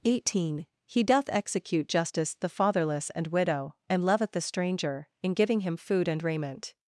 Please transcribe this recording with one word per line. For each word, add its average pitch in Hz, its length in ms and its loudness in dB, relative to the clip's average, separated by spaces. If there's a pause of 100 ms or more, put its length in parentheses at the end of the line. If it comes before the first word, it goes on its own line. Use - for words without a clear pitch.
Eighteen 170 600 0 (220)
He 240 160 2
doth 269 260 4
execute 180 580 -2
justice 165 460 0
the - 160 -6
fatherless 165 600 0
and 165 160 -4
widow, 156 480 -2 (120)
and 185 160 0
loveth 208 280 2
the 175 100 -2
stranger, 170 680 -4 (120)
in 185 140 0
giving 214 260 2
him 170 160 -4
food 180 300 0
and 160 160 -2
raiment. 151 500 -4 (160)